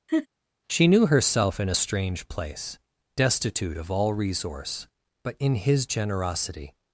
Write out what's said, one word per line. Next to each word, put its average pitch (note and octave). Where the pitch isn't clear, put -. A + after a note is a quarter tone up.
She E3+
knew G3+
herself A2+
in F#2+
a F2+
strange F#2+
place, -
destitute G#2
of E2+
all G2+
resource F#2
but B2
in C#3
his C3
generosity. F2+